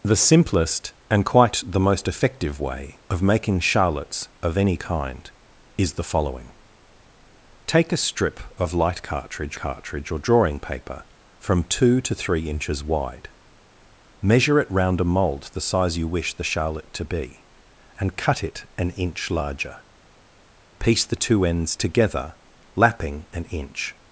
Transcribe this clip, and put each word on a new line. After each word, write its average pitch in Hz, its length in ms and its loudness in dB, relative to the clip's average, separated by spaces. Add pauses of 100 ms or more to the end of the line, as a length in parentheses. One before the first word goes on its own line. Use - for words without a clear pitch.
The 104 120 4
simplest - 760 2 (180)
and 101 160 4
quite 123 340 4
the 95 180 -2
most 95 280 2
effective 85 500 -2
way 69 420 -8 (100)
of 87 120 -2
making 98 380 2
charlottes 85 720 0 (120)
of 85 140 0
any 98 220 2
kind 67 520 -6 (480)
is 92 180 0
the - 120 -6
following: 67 460 -4 (1120)
Take 165 240 2
a 175 60 0
strip - 420 -2 (180)
of 85 160 -2
light 85 280 0
cartridge - 560 -8
cartridge - 580 -8
or 80 80 -2
drawing 87 420 4
paper 67 460 -10 (320)
from 87 240 2
two 123 400 4
to - 120 -4
three 80 360 -2
inches 76 340 -4
wide, 69 460 -6 (880)
measure 131 400 4
it - 100 -4
round 92 300 2
a 90 40 2
mould 87 500 0
the - 120 -6
size 90 300 0
you 82 100 -2
wish 82 280 -4
the - 160 -6
charlotte 78 420 -4
to - 120 -6
be, 73 420 -8 (520)
and 95 200 -2
cut - 240 0
it - 240 -10 (100)
an 90 140 -2
inch 90 400 -6
larger; 73 460 -4 (1000)
piece - 280 2
the - 160 -4
two 98 240 4
ends 85 280 0
together, 85 600 0 (420)
lapping 80 560 0
an 85 140 -6
inch. 71 500 -8 (140)